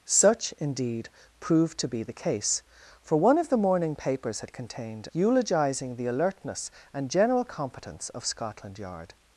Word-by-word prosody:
Such, 210 +3 +6
indeed, 130 -7 -4 0.3
proved 165 -1 +2
to 150 - 0
be 120 -4 -5
the 110 - -9
case, - - 0 0.4
for 155 - +2
one 230 - +7
of 340 -2 0
the 260 - +4
morning 185 -7 +2
papers 130 -5 -3
had - - -12
contained 110 -3 -11
eulogising 160 - +2
the 125 0 -5
alertness 170 +11 -2 0.2
and 135 -2 -6
general 245 - +4
competence 140 - -9
of - - -12
Scotland 105 -3 -6
Yard. 90 -5 -13
140 Hz, 155 wpm, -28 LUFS, 120-190 Hz, 0.4 s, one